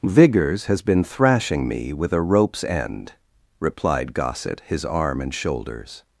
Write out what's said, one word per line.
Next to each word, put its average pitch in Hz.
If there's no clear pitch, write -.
"Vigors 101
has 101
been 92
thrashing 120
me 58
with 78
a 85
rope's 101
end," 53
replied 71
Gossett, -
his -
arm 73
and 67
shoulders. 58